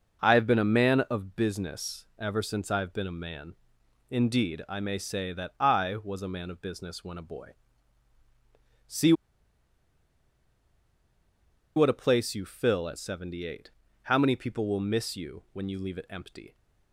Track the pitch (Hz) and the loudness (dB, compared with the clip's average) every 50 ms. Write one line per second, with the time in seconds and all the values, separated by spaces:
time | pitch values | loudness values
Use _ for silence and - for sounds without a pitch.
0 | _ _ _ _ - 107 117 120 113 110 120 113 107 104 110 120 123 127 131 135 | _ _ _ _ 6 6 6 6 6 6 4 4 6 4 4 6 6 6 4 2
1 | 127 - 123 107 98 95 90 - 113 110 98 104 95 80 71 - - - - - | 2 0 -4 -4 -4 -8 -2 0 0 0 0 -2 -6 -6 -6 -8 -10 -10 -10 -12
2 | - _ _ - 110 104 98 110 101 - 107 104 95 - 104 98 95 90 - 104 | -18 _ _ -6 -6 -2 -2 -2 -2 -2 -4 -4 -2 0 0 0 -2 -2 -4 -4
3 | 98 92 87 82 85 85 82 71 73 85 - _ _ _ _ _ _ _ _ _ | -4 -4 -6 -8 -8 -8 -10 -10 -12 -16 -18 _ _ _ _ _ _ _ _ _
4 | _ _ 127 123 120 117 113 127 113 85 80 80 - - 95 101 101 101 98 98 | _ _ 0 2 2 4 4 2 0 0 -2 -8 -8 -8 -6 -4 -4 -4 -4 -4
5 | - - - 98 92 92 90 90 90 87 _ _ 139 139 127 101 92 90 104 107 | -4 -4 -4 -4 -4 -4 -6 -8 -8 -10 _ _ 2 4 4 4 2 0 -4 -6
6 | 104 101 98 95 98 92 92 90 87 90 87 82 - 92 87 - 92 85 80 - | -6 -8 -8 -6 -6 -6 -6 -6 -8 -10 -10 -10 -10 -10 -10 -8 -12 -12 -12 -12
7 | - 92 87 87 82 80 80 65 - - - _ _ _ _ _ _ _ _ _ | -12 -12 -12 -12 -12 -12 -12 -14 -14 -16 -20 _ _ _ _ _ _ _ _ _
8 | _ _ _ _ _ _ _ _ _ _ _ _ _ _ _ _ _ _ - - | _ _ _ _ _ _ _ _ _ _ _ _ _ _ _ _ _ _ -4 2
9 | - 160 165 - _ _ _ _ _ _ _ _ _ _ _ _ _ _ _ _ | 4 4 4 4 _ _ _ _ _ _ _ _ _ _ _ _ _ _ _ _
10 | _ _ _ _ _ _ _ _ _ _ _ _ _ _ _ _ _ _ _ _ | _ _ _ _ _ _ _ _ _ _ _ _ _ _ _ _ _ _ _ _
11 | _ _ _ _ _ _ _ _ _ _ _ _ _ _ _ 156 151 135 123 - | _ _ _ _ _ _ _ _ _ _ _ _ _ _ _ 4 4 4 4 2
12 | - 139 127 120 117 - - 104 92 - - - - 123 104 90 85 85 69 - | 2 4 4 4 2 -2 -6 -6 -8 -8 -8 2 2 4 4 4 0 -4 -8 -10
13 | - - 98 85 90 90 87 87 85 85 73 - - - _ _ _ _ _ _ | -8 -10 -8 -8 -8 -8 -8 -6 -6 -8 -8 -10 -14 -20 _ _ _ _ _ _
14 | _ - 127 135 139 135 123 - - 123 - 117 110 104 101 98 98 101 110 113 | _ 2 4 4 6 4 2 0 -2 -6 -4 -2 0 0 0 0 0 0 0 0
15 | - - - 98 85 69 69 - _ _ _ 98 98 98 98 95 95 95 90 85 | -2 -2 -8 -8 -10 -10 -12 -16 _ _ _ -8 -6 -6 -4 -4 -6 -6 -6 -8
16 | - - 98 92 90 - _ - - - _ _ _ _ _ _ _ _ | -10 -10 -12 -12 -12 -14 _ -18 -20 -20 _ _ _ _ _ _ _ _